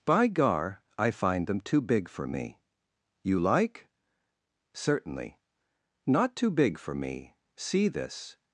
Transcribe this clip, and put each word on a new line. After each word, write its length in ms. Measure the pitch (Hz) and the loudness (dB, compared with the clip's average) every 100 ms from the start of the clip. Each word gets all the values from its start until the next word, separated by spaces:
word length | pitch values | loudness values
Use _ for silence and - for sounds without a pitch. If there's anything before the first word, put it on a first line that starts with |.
"By 220 | - 175 240 | 2 4 4
gar! 540 | 170 135 82 85 101 _ - | 4 2 2 -2 -8 _ -2
I 140 | 117 | -2
find 360 | - 95 92 85 | 2 0 2 0
them 140 | 101 | -4
too 220 | - 147 | 0 -2
big 260 | 123 113 85 | 2 0 0
for 180 | - 67 | -8 -6
me. 340 | 69 58 - _ _ _ _ _ _ | -6 -8 -12 _ _ _ _ _ _
You 180 | 95 95 | -2 0
like?" 480 | 87 139 226 - _ _ _ _ _ _ _ _ _ | 2 2 0 -6 _ _ _ _ _ _ _ _ _
"Certainly. 640 | - - 147 - 65 60 - _ _ _ _ _ _ - | -6 -2 -2 -4 -8 -10 -14 _ _ _ _ _ _ 2
Not 300 | 139 247 - | 2 2 0
too 140 | 233 | -2
big 280 | 156 127 78 | 2 2 0
for 160 | - | -8
me. 420 | 69 67 65 67 _ _ - | -6 -6 -8 -14 _ _ -16
See 320 | - 185 208 | -4 0 0
this!" 480 | 73 65 - - - _ | -2 -8 -12 -18 -20 _